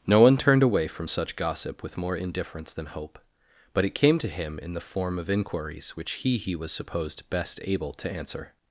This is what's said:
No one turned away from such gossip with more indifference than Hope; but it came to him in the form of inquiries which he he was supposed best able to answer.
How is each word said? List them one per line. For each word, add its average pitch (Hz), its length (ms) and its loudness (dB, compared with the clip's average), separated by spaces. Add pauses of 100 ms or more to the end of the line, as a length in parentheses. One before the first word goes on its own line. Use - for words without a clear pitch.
No 104 120 8
one 131 180 10
turned 135 260 6
away 98 240 2
from 85 200 -6
such - 300 -2
gossip 82 460 -4
with - 160 -10
more 90 180 -4
indifference 87 560 -6
than 78 140 -8
Hope; 76 320 -12 (560)
but 95 100 4
it 95 120 -2
came 156 240 6
to 107 80 -4
him 78 320 -6
in 87 140 -8
the 85 60 -4
form 90 380 -4
of 85 100 -6
inquiries 80 680 -4
which - 160 -8
he 127 260 -2
he 95 160 -4
was 80 180 -4
supposed - 580 -4
best - 340 -4
able 90 300 -2
to - 180 -6
answer. 80 420 -8 (180)